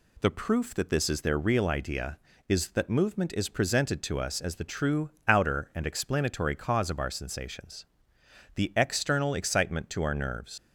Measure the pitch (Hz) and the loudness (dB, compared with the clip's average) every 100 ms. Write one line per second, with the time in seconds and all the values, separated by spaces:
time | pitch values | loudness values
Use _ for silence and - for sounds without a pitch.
0 | _ - 104 - - 233 240 - 90 80 | _ 0 0 0 0 0 2 -4 2 2
1 | - 76 - 73 90 120 95 73 67 67 | 2 0 2 2 4 2 2 0 -2 -4
2 | 64 73 _ _ - 95 - - - 117 | -4 -8 _ _ 0 2 2 -2 2 2
3 | 208 202 175 - 98 - 95 123 143 80 | 2 0 -2 -2 -4 0 2 2 2 -2
4 | - 71 65 - 87 - 85 - 143 151 | -2 -4 -2 -4 -6 -8 -10 -2 0 0
5 | 151 _ - 107 80 69 73 82 76 - | -4 _ 4 6 6 0 -4 -4 -4 -4
6 | - 139 135 - 78 73 - 117 85 73 | -2 -2 -2 0 -2 -2 -2 -2 0 -2
7 | 65 - - - 64 - - - - _ | -4 -6 -8 -10 -10 -12 -16 -18 -20 _
8 | _ _ _ - - - 101 113 127 - | _ _ _ -20 -10 -2 0 2 2 0
9 | - 143 143 135 - 98 90 80 - - | 0 0 0 -2 0 0 0 -2 -4 -2
10 | 78 73 67 58 - - _ | -2 0 -4 -6 -10 -16 _